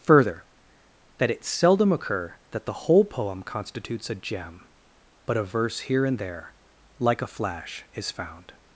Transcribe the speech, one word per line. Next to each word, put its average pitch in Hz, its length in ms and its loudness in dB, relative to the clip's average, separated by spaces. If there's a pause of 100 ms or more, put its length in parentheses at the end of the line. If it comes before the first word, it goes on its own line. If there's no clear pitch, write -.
Further, 120 420 6 (720)
that 120 120 2
it - 140 -6
seldom 190 460 4
occur 95 440 -4 (160)
that - 140 -8
the 107 80 -6
whole 190 320 6
poem 98 380 -6
constitutes - 640 -8
a 110 60 -4
gem, 87 540 -10 (560)
but 113 120 0
a 107 60 0
verse 113 380 -2
here 131 240 0
and 131 120 0
there, 90 380 -10 (420)
like 120 240 2
a 120 60 -6
flash, - 680 -8
is - 180 -8
found. 85 420 -14 (220)